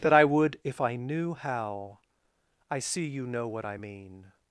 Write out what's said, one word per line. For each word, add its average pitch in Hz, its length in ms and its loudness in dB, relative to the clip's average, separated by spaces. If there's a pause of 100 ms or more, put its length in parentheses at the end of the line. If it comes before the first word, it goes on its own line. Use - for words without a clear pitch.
"That 156 120 6
I 151 120 10
would 147 380 2
if 139 180 -4
I 120 140 0
knew 156 400 -4
how. 104 640 -6 (720)
I 143 80 -2
see 170 260 -4
you 139 220 -6
know 120 200 -4
what 110 200 -6
I 101 120 -8
mean. 98 560 -16 (200)